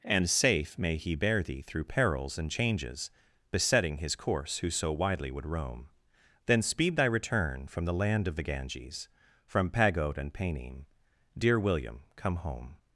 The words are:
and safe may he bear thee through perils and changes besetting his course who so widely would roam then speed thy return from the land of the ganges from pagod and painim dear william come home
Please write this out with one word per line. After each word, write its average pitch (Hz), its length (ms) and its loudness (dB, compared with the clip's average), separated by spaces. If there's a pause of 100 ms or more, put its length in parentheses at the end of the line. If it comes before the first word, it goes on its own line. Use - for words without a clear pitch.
and 92 260 2
safe 90 500 2
may 82 180 0
he 82 180 -2
bear 101 280 0
thee 67 180 -6
through 78 240 -4
perils 71 520 0
and 78 120 -2
changes 78 600 -2 (400)
besetting 90 460 4
his 76 180 -4
course 76 440 -2
who 87 100 -2
so 82 240 -2
widely 80 360 0
would 67 160 -6
roam 67 440 -4 (560)
then 117 160 6
speed 165 340 0
thy 151 100 4
return 90 640 0
from 85 160 -4
the 87 100 2
land 101 340 2
of 82 80 -2
the 80 80 -2
ganges 67 680 -6 (360)
from 95 240 2
pagod 82 480 2
and 71 160 -6
painim 67 520 -6 (520)
dear 117 220 4
william 69 440 0 (120)
come 90 220 0
home 65 400 -6 (180)